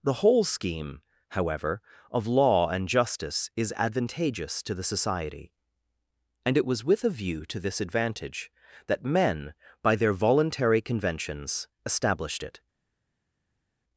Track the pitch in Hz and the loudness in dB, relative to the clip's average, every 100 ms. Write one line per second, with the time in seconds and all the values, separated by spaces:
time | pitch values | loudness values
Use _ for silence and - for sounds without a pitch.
0 | 139 127 208 247 196 - 92 80 73 71 | 0 4 4 6 2 0 -2 -4 -8 -10
1 | _ _ _ 98 82 76 78 98 _ - | _ _ _ -2 -2 -2 -4 -4 _ -20
2 | _ 120 107 127 139 95 85 95 92 123 | _ -2 2 4 6 4 4 0 0 0
3 | 123 - 78 - - - 110 - 113 117 | 0 -4 -6 -4 -6 -4 -4 -2 -2 0
4 | 120 - 165 101 76 - - 92 92 98 | -4 -2 -4 -4 -6 -6 -6 -4 -2 -2
5 | 110 90 78 71 69 _ _ _ _ _ | -2 -2 -6 -10 -18 _ _ _ _ _
6 | _ _ _ _ 127 135 131 120 127 208 | _ _ _ _ 0 2 2 -2 2 2
7 | 233 135 95 80 78 104 95 - 92 117 | 2 -2 -4 -4 -6 -4 -4 -2 -2 0
8 | 113 107 69 - - _ _ - - - | -2 -4 -8 -10 -12 _ _ -20 -2 -2
9 | 127 170 160 78 71 - - _ 110 110 | 2 2 2 0 -8 -14 -20 _ 2 4
10 | 110 95 107 139 156 - 120 110 - 117 | 4 4 4 4 2 0 2 2 2 -2
11 | 95 80 - 73 71 - - _ - - | -2 -4 -8 -8 -6 -6 -6 _ -4 0
12 | 113 85 80 - - - _ _ _ _ | 0 0 -4 -8 -10 -14 _ _ _ _
13 | _ _ _ _ _ _ _ _ _ | _ _ _ _ _ _ _ _ _